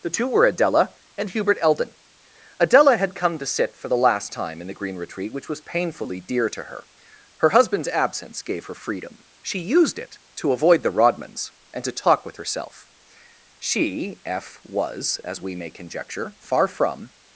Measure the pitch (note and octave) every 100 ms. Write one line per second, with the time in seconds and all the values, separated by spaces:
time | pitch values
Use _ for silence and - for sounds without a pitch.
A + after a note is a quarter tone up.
0 | E3+ F#3 B3+ A3+ A#2 F#2 G2+ A2+ G3+ _
1 | _ - G#3 A3 G3+ G3+ D#3+ D#3 - _
2 | _ _ _ _ - _ F3 C4 D4 A3
3 | F#3 F#3 F3 D#3+ C3+ - A2+ _ B2+ A#2+
4 | B2 G#2 - A#2+ F2 D#2+ F2+ G2 G2 F#2
5 | E2+ - G2+ C3+ - D3+ - F3 F3 -
6 | F2 F#2 - B2 A2 - - - - _
7 | _ - _ _ D#3 A3 A3 F#3+ C#3+ D#3+
8 | B2+ - - - - F2+ - F2+ - G2
9 | - - _ _ - F#3+ E3+ D#4 C#4 -
10 | - - _ - D3 B2+ D#3+ E3 A2 F#2
11 | A#2 D2+ - - - _ _ - B2+ -
12 | F3+ D3 - - E2 - - - - _
13 | _ _ - _ _ _ - - A2+ F#2+
14 | G3 F2+ - F#2 - - - G2 D#2 B1
15 | - - - F#2 F#2 F2+ E2 - E2+ F2
16 | - - C#3+ - - B2+ F#3 - A2+ C#2
17 | G#2+ _ _